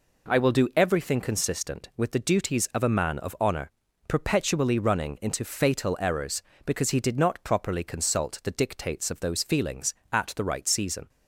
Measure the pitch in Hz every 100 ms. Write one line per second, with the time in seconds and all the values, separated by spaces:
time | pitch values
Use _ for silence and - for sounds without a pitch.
0 | _ _ - 127 127 123 123 - 185 185
1 | - 131 123 107 - 87 - - - -
2 | 117 127 - 190 - 127 - 117 120 107
3 | 85 73 90 - 107 82 71 _ _ _
4 | - 156 - 202 - 156 127 120 107 95
5 | 76 69 107 - 117 - 143 131 101 90
6 | 95 78 71 - _ _ - 139 135 135
7 | 123 120 170 - - 107 - 87 85 82
8 | - - 76 - - - 131 - 92 78
9 | - 90 87 85 - 156 82 65 - -
10 | _ 113 - - 95 69 - - 95 -
11 | - _